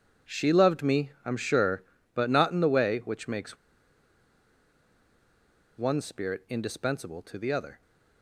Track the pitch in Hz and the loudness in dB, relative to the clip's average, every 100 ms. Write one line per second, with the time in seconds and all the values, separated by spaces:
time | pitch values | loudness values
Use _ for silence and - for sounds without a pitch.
0 | _ _ _ - 143 170 185 165 143 143 | _ _ _ -2 4 6 6 4 2 2
1 | 143 - 120 123 - 139 98 95 _ _ | 0 -10 -8 -6 0 2 2 0 _ _
2 | _ - 120 139 165 175 165 135 107 117 | _ -4 2 2 2 2 2 2 2 -2
3 | 113 110 - 110 95 - _ _ _ _ | -6 -10 -6 -8 -10 -20 _ _ _ _
4 | _ _ _ _ _ _ _ _ _ _ | _ _ _ _ _ _ _ _ _ _
5 | _ _ _ _ _ _ _ - 123 147 | _ _ _ _ _ _ _ -4 0 0
6 | - - 95 95 _ 117 110 - 131 139 | -4 -6 -6 -6 _ -6 -6 -4 -4 -4
7 | 92 82 - 98 117 139 78 - _ _ | -8 -14 -12 -8 -4 -4 -6 -20 _ _
8 | _ _ | _ _